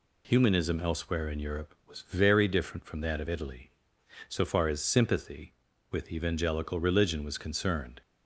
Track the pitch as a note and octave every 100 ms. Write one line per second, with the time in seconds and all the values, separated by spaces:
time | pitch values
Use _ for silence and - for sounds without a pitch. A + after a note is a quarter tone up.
0 | _ _ - B2 B2 F#2 E2 E2 E2+ D#2+
1 | - E2+ D#2 D2+ D2 D2 D2+ _ _ -
2 | - F#2 G2+ G#2 G#2 F2+ - F2 - D#2
3 | D#2+ D2+ D#2+ E2 C#2+ B1+ - _ _ _
4 | _ - - - F#2 F#2 D#2+ D2+ - B2+
5 | A#2 F2+ - D2+ - _ _ _ _ E2
6 | - E2 E2+ E2 E2 D#2 D#2 F2 F2 F#2+
7 | G2 D#2 D2 - - D2+ G2 D#2+ B1+ B1
8 | _ _